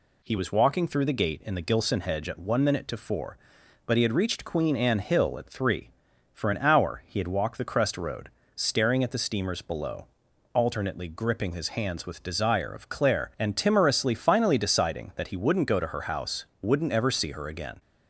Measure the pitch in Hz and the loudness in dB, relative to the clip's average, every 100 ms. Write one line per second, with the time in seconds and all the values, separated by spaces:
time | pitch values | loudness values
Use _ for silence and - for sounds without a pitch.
0 | _ _ - 107 92 104 131 160 170 143 | _ _ -2 -2 2 4 4 4 -2 0
1 | 139 139 85 76 - 92 80 113 - 104 | 0 0 0 -2 -4 -6 0 0 2 -2
2 | 90 78 78 - 92 120 143 143 - 113 | -2 -4 -4 -8 -2 2 2 0 -4 -10
3 | - 95 64 - _ - - _ - 117 | -4 -4 -4 -12 _ -20 -20 _ 0 2
4 | 117 127 226 - - 170 160 123 123 107 | 4 2 0 -2 -2 0 2 2 2 2
5 | - 170 82 64 - - 131 95 - _ | 2 2 2 -2 -12 -2 0 0 -4 _
6 | _ _ _ - 107 101 143 156 82 - | _ _ _ -4 -2 2 4 6 4 -2
7 | - 107 87 95 110 - 123 123 107 - | -6 -4 -2 0 -2 -4 -2 0 0 -2
8 | 82 62 - _ _ - - - 110 131 | -6 -6 -12 _ _ -6 -2 2 4 2
9 | 123 120 - 104 95 87 - 80 71 50 | 0 -2 -2 -2 -2 -4 -6 -4 -4 -8
10 | - _ _ _ _ 120 120 113 98 - | -14 _ _ _ _ 0 2 0 -4 -4
11 | 87 80 113 110 95 87 - - 101 85 | -10 -4 -2 0 -2 -4 -6 -4 -4 -4
12 | - 85 - 90 110 107 62 - - - | -8 -10 -8 -2 0 0 -2 -10 -14 0
13 | 139 92 62 - 107 101 208 214 160 - | 2 2 -4 -4 -2 0 2 4 4 4
14 | 131 113 - 202 220 131 101 - 85 67 | 0 2 4 4 4 2 2 2 0 -2
15 | 55 - 87 90 110 185 123 98 80 73 | -10 -8 -6 -2 0 2 2 0 0 -6
16 | - 76 65 - - _ 98 143 160 110 | -4 -6 -4 -8 -10 _ 0 2 2 2
17 | 127 - 80 69 73 80 69 - _ _ | 0 0 -4 -6 -8 -8 -10 -12 _ _